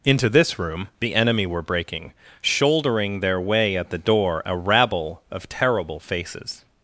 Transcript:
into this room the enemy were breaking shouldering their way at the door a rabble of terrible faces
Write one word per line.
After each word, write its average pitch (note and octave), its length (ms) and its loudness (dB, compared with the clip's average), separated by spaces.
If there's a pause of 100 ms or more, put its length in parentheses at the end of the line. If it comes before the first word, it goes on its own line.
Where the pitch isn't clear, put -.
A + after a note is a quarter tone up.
into C3 260 4
this D3 280 4
room F2 300 -6 (120)
the A#2 140 -4
enemy A2+ 320 2
were E2+ 160 -4
breaking E2 520 -6 (280)
shouldering B2 760 0
their F#2 200 0
way G2+ 380 2
at F2 140 -4
the F2 80 -4
door F#2 460 2
a F#2 100 -2
rabble F2+ 760 0
of - 200 -12
terrible F2+ 500 -2
faces - 640 -8 (200)